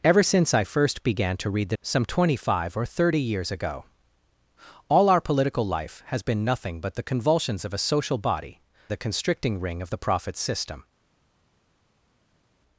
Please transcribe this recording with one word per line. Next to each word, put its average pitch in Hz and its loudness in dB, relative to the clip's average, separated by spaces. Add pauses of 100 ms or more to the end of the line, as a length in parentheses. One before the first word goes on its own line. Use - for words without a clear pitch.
Ever 175 6
since 180 4
I 110 4
first - 0
began 95 0
to - -4
read 101 -2
the 110 -2
some 120 -2
twenty 175 2
five 87 -2
or 117 -2
thirty 165 0
years 104 -2
ago, 80 -6 (1040)
all 190 6
our 175 6
political 135 0
life 82 -6
has 127 -4
been 107 -2
nothing 101 -2
but 98 -6
the - -4
convulsions 127 0
of 95 -6
a 101 -4
social 147 0
body 85 -4 (280)
the 104 -2
constricting 113 -2
ring 87 -4
of 90 -6
the 110 -4
profit 92 -2
system. - -6 (1900)